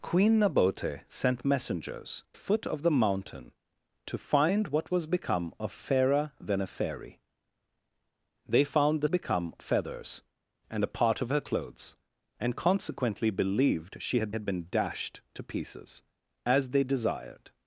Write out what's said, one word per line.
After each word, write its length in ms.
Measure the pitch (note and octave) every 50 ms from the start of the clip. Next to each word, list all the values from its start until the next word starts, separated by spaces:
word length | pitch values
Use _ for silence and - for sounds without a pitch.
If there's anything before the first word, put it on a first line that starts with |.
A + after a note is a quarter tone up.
Queen 380 | - - - F3+ G3 A3 A3+ A3
Nabote 640 | G#3+ F#3+ C#3+ B2 F#2 F#2+ F#2 - - D#2+ D2 C#2 -
sent 380 | _ - - - B2+ B2+ B2+ -
messengers 800 | C#3 C#3+ C3 - - G2+ E2+ D2+ - A1+ A1+ A1 - - - _ _
foot 340 | - - - - G3+ G#3+ -
of 160 | - - C#3+
the 80 | D3 E3+
mountain 600 | D#3 C3 A2+ G2+ G2 G2 F#2 - - C#2 A#1+ A#1 _ _ _ _ _ _ _ _ _ _ _
to 140 | - - A2+
find 500 | - - - C#3 D3 E3 G3 G#3+ G#3+ D3
what 220 | C3+ D#3 - -
was 160 | F3+ F3+ D#3+
become 480 | D#3 E3+ F3 - - G#2 F2 F2 D#2+ - _
of 100 | G#2+ G#2+
Fairer 640 | - - - - C3+ C3 C3 C3 C#3 C#3+ D3+ D3 _ _
than 200 | - F2+ G2+ G2
a 60 | G2
Fairy. 540 | - - - G2+ E2 D2 B1 A1+ A#1+ - _ _ _ _ _ _ _ _ _ _ _ _ _ _ _ _ _ _ _ _ _ _ _ _ _ _
They 180 | - A#2 B2 C#3+
found 360 | - - D3+ C#3+ D3+ D#3 D3+
the 80 | C#3
become 480 | C#3+ E3 F3+ - - G#2+ F2 F2 E2 - -
feathers, 640 | - - C3 G#2+ E2+ D#2+ C2+ A1+ - - - - _ _ _ _ _ _ _ _ _ _
and 140 | A2 G#2+ G#2
a 100 | - -
part 280 | - B2 A2+ A2+ -
of 80 | B2+ A#2
her 120 | C#3 D3
clothes, 540 | - - A#2 F2 C#2 B1+ A#1+ - - - - _ _ _ _ _ _ _ _ _
and 160 | A2 B2 A#2+
consequently 720 | - - F3 G3 G3 - - C3+ - C3 A#2 G2+ - A#2 A2
believed 720 | G2 F#2 F#2+ G2 G2 A2+ C#3 C#3 G2+ D#2+ D#2+ F#2 - -
she 180 | - - - A#2
had 140 | A2 G#2
had 140 | G#2+ A2 G#2
been 220 | F#2+ F#2+ F2+ E2+ F2
dashed 520 | - A2 G2+ F2+ - - - - - - _ _ _
to 80 | -
pieces, 600 | - - - F#2+ D2+ - - - G1+ - - - _ _ _ _ _ _ _ _ _
as 240 | A#2+ C3 C#3+ C3+ B2+
they 140 | C3 C#3 C#3
desired. 680 | C3 C3+ B2+ A2+ G2+ D#2 B1 A#1+ A#1+ G#1 - _ - _ _ _